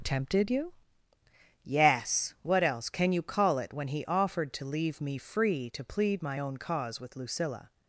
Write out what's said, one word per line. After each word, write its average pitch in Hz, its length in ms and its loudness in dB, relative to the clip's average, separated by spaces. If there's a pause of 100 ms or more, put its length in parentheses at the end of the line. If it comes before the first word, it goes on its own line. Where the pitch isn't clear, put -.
"Tempted 190 460 0
you?" 285 240 -2 (880)
"Yes! 143 800 4
What 180 220 2
else 127 260 0
can 185 220 2
you 175 100 2
call 180 380 2
it 113 120 -6
when 139 180 -6
he 147 160 -4
offered 180 480 0
to - 120 -8
leave 156 340 -2
me 139 200 -4
free 170 500 0
to - 140 -10
plead 202 400 0
my 143 200 -4
own 139 200 -4
cause 131 420 -4
with 123 160 -12
Lucilla? 131 560 -6 (180)